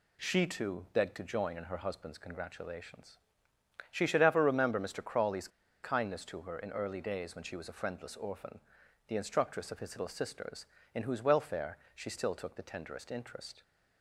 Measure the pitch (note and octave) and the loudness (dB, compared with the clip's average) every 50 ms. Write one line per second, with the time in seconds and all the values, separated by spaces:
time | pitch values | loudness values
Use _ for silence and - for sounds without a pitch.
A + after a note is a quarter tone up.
0 | _ _ _ - - - - F#3 F3 - - - A#2 G2+ F2+ F2+ F2+ - _ G#2 | _ _ _ -6 -4 2 4 4 4 4 0 -2 -2 -2 -2 -4 -8 2 _ 4
1 | G2+ F2+ - - G2 F2 - A2 G2+ E2+ E2+ E2+ E2 F2 F#2 F2+ G2 G2 E2+ - | 4 4 0 -10 -8 -2 0 0 0 0 -2 -6 -6 -6 -6 -2 -2 -4 -4 -4
2 | - E2 D2+ - - F2 - F2 F2 E2+ - - E2+ E2+ E2+ E2 - - - - | -10 -12 -12 -10 -12 -10 -6 -6 -6 -8 -8 -10 -8 -8 -8 -8 -10 -12 -16 -18
3 | - - - _ _ _ _ _ _ _ _ _ _ _ _ - - - - - | -20 -20 -20 _ _ _ _ _ _ _ _ _ _ _ _ -18 -18 -10 0 2
4 | F3 D3+ - D#3 D#3 D#3+ D#3 D#3+ D#3 C#3+ C3 C3 C3 B2 A2 G2+ F#2+ G2 - - | 2 4 8 10 8 10 10 8 6 8 6 6 4 4 4 0 -2 -2 -4 -8
5 | - - - A#2+ G#2+ G#2 G2 F#2+ - - _ _ _ _ _ _ - - C3+ B2 | -10 0 2 4 4 4 2 -2 -4 -8 _ _ _ _ _ _ -4 0 0 2
6 | A#2 G2+ F#2 - - - - F2 F2 F#2+ E2+ - - G2+ - A2 G2+ G2 F#2+ F#2 | 2 0 -4 -6 -8 -8 -10 -8 -6 -6 -6 -6 -6 -4 -2 -2 -2 -2 -2 -4
7 | F2 G#2 G2+ F#2 F2 E2+ - F2 E2 - - F2 D#2+ - - - - G2 F2+ E2+ | -2 -2 -2 -2 -4 -6 -8 -8 -8 -8 -8 -8 -8 -10 -6 -2 -2 -2 -2 -4
8 | - - - - A2+ G#2 F#2+ - - - - - _ _ - - - - _ _ | -10 -12 -8 -6 -6 -6 -6 -6 -8 -12 -12 -14 _ _ -20 -20 -20 -20 _ _
9 | _ - A2 G#2 G2 - - D#3 C3 - - F#2+ F2 - A2 - A2 - - - | _ -2 -2 -2 -2 2 2 2 2 2 -2 -8 -6 -6 -8 -8 -8 -10 -6 -6
10 | F#2+ F2 - - C#3 - - - - - - - - _ _ - - _ _ A#2+ | -6 -6 -2 -4 -4 -4 -4 -10 -10 -10 -10 -12 -16 _ _ -20 -20 _ _ -4
11 | G#2+ C3 B2+ A2 A#2 C#3 D3 D3+ D3 - F#2+ E2 D2 D2+ F#2+ - - - _ - | -2 -2 -2 2 6 6 6 6 6 0 -2 -2 -2 -4 -6 -12 -18 -20 _ -10
12 | - G#2 - - - G#2+ F2 - - F2+ - - - - - F2+ D#2+ - C2+ - | -8 -8 -4 0 0 0 0 -2 -6 -8 -8 -10 -12 -8 -10 -10 -8 -8 -10 -10
13 | - - B2+ A#2+ A#2+ - - - - - - - _ _ _ _ _ _ _ _ | -8 -6 -8 -8 -6 -8 -12 -12 -12 -12 -16 -18 _ _ _ _ _ _ _ _